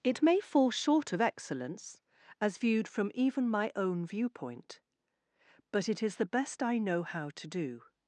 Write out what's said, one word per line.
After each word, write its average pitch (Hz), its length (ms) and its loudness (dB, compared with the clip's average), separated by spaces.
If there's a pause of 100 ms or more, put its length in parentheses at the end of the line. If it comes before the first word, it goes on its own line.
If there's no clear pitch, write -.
It 254 200 2
may 339 160 8
fall 262 320 4
short 294 420 2
of 175 80 -2
excellence 143 800 -4 (380)
as 208 180 0
viewed 220 300 2
from 202 260 -2
even 254 340 0
my 214 280 0
own 180 320 -2
viewpoint, 165 760 -6 (920)
but 208 160 0
it 208 120 0
is 214 160 -2
the 208 140 -2
best 269 320 -2
I 240 160 0
know 180 240 0
how 151 280 -6
to - 180 -14
do. 139 340 -6 (240)